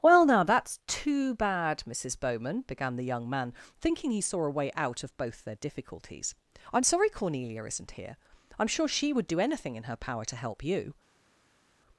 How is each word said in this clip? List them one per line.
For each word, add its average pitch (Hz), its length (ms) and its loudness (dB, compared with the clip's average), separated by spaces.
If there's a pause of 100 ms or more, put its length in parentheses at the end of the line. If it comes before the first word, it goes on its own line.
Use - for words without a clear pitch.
"Well, 339 220 10
now, 233 180 8
that's - 440 2
too 277 480 0
bad, 175 500 0
Missus 123 300 -6
Bowman," 127 460 -2
began 131 340 -6
the 127 100 -4
young 120 240 -4
man, 127 240 -4 (240)
thinking 330 320 -2
he 214 120 0
saw 175 240 -2
a 147 40 0
way 139 240 -2
out 131 300 -4
of 135 120 -14
both 120 280 -6
their 107 140 -12
difficulties. - 760 -10 (400)
"I'm 247 100 4
sorry 359 280 4
Cornelia 127 560 -4
isn't - 260 -10
here. - 260 -12 (400)
I'm 220 120 0
sure 320 180 0
she 294 260 -2
would 240 140 0
do 165 140 0
anything 226 340 -2
in 113 100 -10
her 120 120 -6
power 117 300 -6
to 127 100 -8
help 117 260 -6
you. 156 320 -4 (1040)